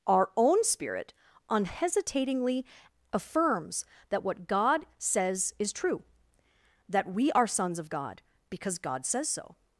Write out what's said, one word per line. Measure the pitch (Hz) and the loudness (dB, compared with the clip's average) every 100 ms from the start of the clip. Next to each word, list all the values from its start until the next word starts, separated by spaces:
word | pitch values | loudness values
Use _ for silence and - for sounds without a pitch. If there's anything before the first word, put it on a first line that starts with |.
| - | 4
Our | 190 190 | 4 4
own | - 247 392 | 4 4 6
spirit | 453 - 127 92 - _ _ - - | 4 0 -2 -6 -8 _ _ -20 -4
unhesitatingly | 220 185 - 349 415 - 277 262 262 247 254 - - - _ _ | -2 -2 -2 0 0 0 -2 -2 0 0 -2 -6 -20 -20 _ _
affirms | 196 - 320 330 208 170 - - - _ | -6 -2 2 2 2 -2 -8 -8 -20 _
that | 196 | -2
what | 190 180 175 | -2 -6 -2
God | 196 233 311 - _ | 2 2 2 -2 _
says | - 214 185 190 - - | -2 0 0 0 -4 -4
is | 208 | -6
true | - 370 247 - _ _ _ _ _ _ _ - | -2 -2 -2 -8 _ _ _ _ _ _ _ -4
that | 196 - | -4 -2
we | 190 285 | 0 2
are | - 226 | 2 2
sons | - 180 170 | 0 -2 -2
of | 156 | -6
God | 151 135 95 _ _ _ | -6 -6 -10 _ _ _
because | 185 202 175 | -8 -6 -6
God | 147 131 - | -4 -4 -2
says | 247 302 | -2 -2
so. | - - - _ | -6 -8 -20 _